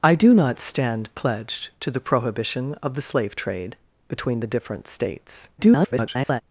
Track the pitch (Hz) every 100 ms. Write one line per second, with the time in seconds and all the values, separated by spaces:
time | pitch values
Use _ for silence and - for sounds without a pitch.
0 | 156 165 226 226 123 117 - - 127 113
1 | 110 - 135 110 113 - - _ - 127
2 | - 131 120 107 110 127 135 147 143 131
3 | - 139 104 - - 92 92 - _ _
4 | _ - - 117 110 120 - 101 - -
5 | 101 73 - - - _ 214 233 185 123
6 | 110 120 139 127 _